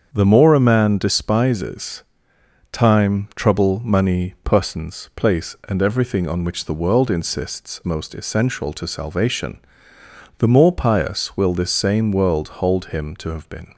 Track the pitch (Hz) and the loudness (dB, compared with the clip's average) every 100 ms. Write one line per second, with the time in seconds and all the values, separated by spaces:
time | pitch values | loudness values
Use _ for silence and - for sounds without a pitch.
0 | _ - 98 110 160 147 123 113 107 101 | _ 0 4 6 6 6 4 4 2 2
1 | 98 - - 107 127 110 58 - - - | 0 -2 -2 0 0 -2 -6 -10 -14 -16
2 | _ _ _ _ _ _ _ - 117 107 | _ _ _ _ _ _ _ 2 4 4
3 | 101 98 101 - 113 98 98 95 120 98 | 2 0 -6 -2 0 2 2 0 0 2
4 | 95 90 90 - - 104 - 85 80 - | 2 0 -4 -6 0 0 0 -8 -10 -12
5 | - - 113 85 - - - 98 98 120 | -18 -2 0 0 -4 -16 -6 -2 0 0
6 | 123 101 85 85 87 - - 80 85 117 | -2 -2 -2 -2 -4 -6 -8 -4 0 2
7 | 127 85 - - 67 - - - 90 80 | 2 -2 -4 -8 -8 -12 -14 -10 -6 -6
8 | - - - 107 127 - 73 - 87 - | -8 -12 -6 -2 -2 -2 -8 -8 -10 -8
9 | 76 87 117 - 62 - _ _ - - | -6 -2 -2 -2 -8 -12 _ _ -20 -20
10 | - - - _ 117 123 170 175 120 104 | -20 -20 -20 _ 4 6 6 4 0 2
11 | 76 - - - 98 90 87 - 98 107 | 0 -6 -8 -2 0 0 -2 -2 0 0
12 | 110 95 92 78 76 - 92 92 - 80 | 0 0 2 0 -4 -4 0 0 -2 -8
13 | 76 - 85 80 - 80 80 | -8 -8 -8 -8 -10 -16 -16